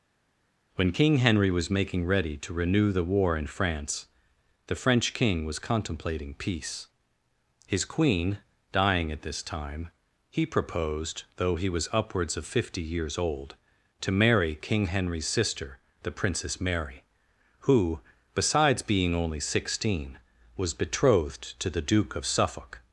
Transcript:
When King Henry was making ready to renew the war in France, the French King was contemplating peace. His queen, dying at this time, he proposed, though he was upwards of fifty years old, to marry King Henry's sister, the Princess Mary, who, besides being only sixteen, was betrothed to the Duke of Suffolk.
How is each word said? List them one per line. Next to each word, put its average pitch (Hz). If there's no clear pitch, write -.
When 92
King 151
Henry 107
was 87
making 95
ready 85
to -
renew 95
the 92
war 90
in 78
France, 80
the -
French 123
King 90
was 78
contemplating 80
peace. -
His 95
queen, 101
dying 92
at 78
this 76
time, 78
he 160
proposed, 80
though 90
he 90
was 85
upwards 95
of 82
fifty -
years 80
old, 73
to -
marry 98
King 107
Henry's 87
sister, -
the 87
Princess -
Mary, 82
who, 92
besides 147
being 92
only 82
sixteen, 76
was 90
betrothed -
to 92
the 85
Duke 104
of 73
Suffolk. -